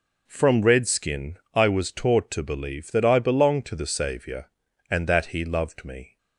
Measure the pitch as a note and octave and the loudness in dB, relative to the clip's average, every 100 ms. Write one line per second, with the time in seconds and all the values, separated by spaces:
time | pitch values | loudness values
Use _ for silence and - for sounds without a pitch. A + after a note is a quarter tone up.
0 | _ _ _ - C#3+ A#2+ A2 B2 A#2+ - | _ _ _ 2 4 6 6 4 2 -4
1 | D#2+ C#2+ C#2+ E2+ _ A2+ A2 F#2+ F2+ - | -4 -6 -8 -12 _ 2 2 2 -2 -4
2 | B2+ A#2 - - D2+ C#2 C#2+ C#2 - A2+ | 2 2 0 -10 -6 -6 -6 -10 -4 0
3 | A2+ B2+ B2 C3 C#3+ C#3+ - D#2 D2 - | 2 2 2 2 2 2 -6 -8 -6 -4
4 | C#2 B1 - B1+ - _ _ _ _ F2+ | -4 -6 -10 -12 -14 _ _ _ _ -4
5 | E2+ E2+ - E2+ E2 E2 D#2+ - C2+ C2 | 2 0 0 -8 -4 -4 -4 -8 -16 -16
6 | C2 _ _ | -18 _ _